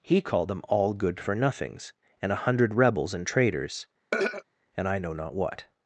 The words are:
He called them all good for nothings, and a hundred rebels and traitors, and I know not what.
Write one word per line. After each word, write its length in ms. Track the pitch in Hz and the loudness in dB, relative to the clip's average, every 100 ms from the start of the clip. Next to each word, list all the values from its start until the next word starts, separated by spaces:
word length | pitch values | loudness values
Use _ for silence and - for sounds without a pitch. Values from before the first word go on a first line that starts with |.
He 200 | - 185 | 2 2
called 300 | - 92 87 | 2 0 0
them 140 | 92 - | -4 0
all 260 | 104 98 | 2 2
good 240 | 104 95 87 | 2 -2 0
for 160 | - | -2
nothings, 580 | 101 135 - 64 - - _ _ _ | 0 0 0 -8 -8 -18 _ _ _
and 100 | 98 | -4
a 40 | 101 | 0
hundred 380 | - 123 117 | 0 4 4
rebels 400 | 104 127 104 69 | 6 4 4 -2
and 120 | 95 87 | -4 0
traitors, 600 | 127 120 76 67 - - _ _ - - 202 _ _ _ | 2 2 0 -6 -10 -14 _ _ -2 -2 -4 _ _ _
and 140 | - 95 | -4 -2
I 100 | 98 | -2
know 140 | 87 | -4
not 220 | 78 78 | -6 -6
what. 320 | 82 87 - - _ | -2 -2 -4 -18 _